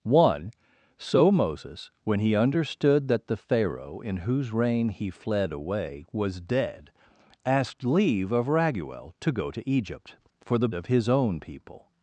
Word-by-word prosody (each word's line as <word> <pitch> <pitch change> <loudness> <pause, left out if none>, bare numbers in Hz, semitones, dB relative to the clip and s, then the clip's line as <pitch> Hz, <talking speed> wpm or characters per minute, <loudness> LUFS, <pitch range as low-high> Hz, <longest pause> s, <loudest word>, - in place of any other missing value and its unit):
One, 75 +7 +5 0.5
So - - +5
Moses, - - -1
when 105 -2 +1
he 110 0 +3
understood 140 +3 +3
that 120 -4 0
the 115 - -2
Pharaoh, 105 - -2
in 95 - -5
whose 125 +6 -2
reign 115 0 +1
he 100 -1 -6
fled 100 -3 -2
away, 75 -2 -6
was 100 -4 -3
dead, 85 - -3 0.5
asked 135 0 0
leave 120 - +2
of 120 +1 +1
Raguel 140 - -1
to - - 0
go - - -4
to - - -10
Egypt, 130 -6 -3 0.2
for 120 - 0
the 120 +1 +1
of 85 0 -7
his 125 -2 +2
own 125 -9 +2
people. - - -17
115 Hz, 155 wpm, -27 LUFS, 95-130 Hz, 0.5 s, One